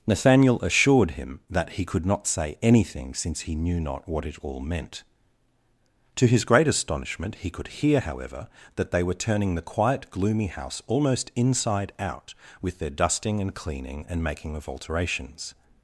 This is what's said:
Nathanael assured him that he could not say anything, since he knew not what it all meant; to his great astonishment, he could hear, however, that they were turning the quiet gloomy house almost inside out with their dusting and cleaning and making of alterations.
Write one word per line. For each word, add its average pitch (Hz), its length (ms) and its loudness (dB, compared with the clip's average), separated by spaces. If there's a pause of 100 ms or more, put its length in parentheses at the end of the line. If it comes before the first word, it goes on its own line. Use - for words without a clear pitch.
Nathanael 131 540 6
assured 101 500 4
him 65 380 -10
that 87 240 -2
he 92 120 -4
could 87 200 -2
not 98 200 0
say 78 360 -4
anything, 92 520 4
since - 280 -6
he 85 120 -6
knew 85 260 0
not 69 300 -4
what 76 160 -4
it 73 180 -10
all 67 160 -6
meant; 78 440 -6 (1120)
to 131 100 4
his 117 180 4
great 139 240 6
astonishment, 82 680 -4
he - 160 -6
could - 300 -10
hear, 147 200 4
however, 64 500 -6 (280)
that 95 160 -2
they 90 120 2
were 90 120 0
turning 104 400 0
the 82 80 -2
quiet - 480 0
gloomy 104 380 0
house 67 380 -10
almost 131 480 0
inside 120 640 0
out 80 380 -8 (260)
with 92 180 -4
their 78 100 -4
dusting 90 500 0
and 95 160 -4
cleaning 69 540 -8
and 85 120 -2
making 78 320 -4
of 76 140 -8
alterations. 80 880 -6 (280)